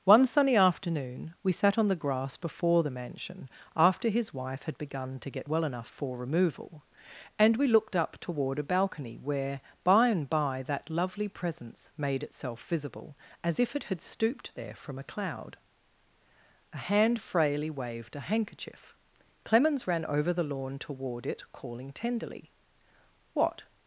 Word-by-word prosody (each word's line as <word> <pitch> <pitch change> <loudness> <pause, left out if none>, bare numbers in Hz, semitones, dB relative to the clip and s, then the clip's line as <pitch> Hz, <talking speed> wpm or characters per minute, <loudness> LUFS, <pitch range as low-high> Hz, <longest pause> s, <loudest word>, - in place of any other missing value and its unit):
One 215 +7 +10
sunny 275 0 +4
afternoon 165 - +2
we 190 - +3
sat 200 +4 +3
on 220 - +5
the 195 -2 +3
grass 135 -4 -2
before 170 +1 +2
the 150 - -2
mansion, 135 +7 -8 0.3
after 180 +7 +5
his 225 +1 0
wife 130 0 -6
had 155 - -5
begun 135 -2 -6
to 140 - -6
get 145 - -7
well 160 +2 +1
enough 125 -5 -5
for 130 -3 -5
removal, 155 +3 -1 0.5
and 220 +1 +7
we 280 +4 +3
looked 220 -5 +4
up 165 - 0
toward 145 -4 -2
a 145 - -6
balcony 180 -10 0
where 140 -1 -3 0.2
by 220 +7 +7
and 160 - -1
by 140 -4 +1
that 140 +2 -3
lovely 185 +6 -1
presence 170 - -7
made 140 -2 -1
itself 125 -5 -7
visible, 145 -2 -5 0.3
as 170 -1 0
if 245 +2 +2
it 290 - -2
had 190 -4 -4
stooped 225 +8 -2
there - - -8
from - - -9
a - - -10
cloud. - - -6 1.2
A - - -8
hand 220 +3 +3
frailly 155 -4 +1
waved 120 -6 -7
a 145 - -6
handkerchief; 215 +8 -4 0.5
Clemens 265 +1 +4
ran 165 -2 +1
over 150 +4 +1
the 175 -1 0
lawn 135 -2 -5
toward 130 -4 -6
it, - - -4
calling 125 +3 -10
tenderly: 235 - -5 0.8
"What? - - +1
160 Hz, 160 wpm, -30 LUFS, 135-195 Hz, 1.2 s, One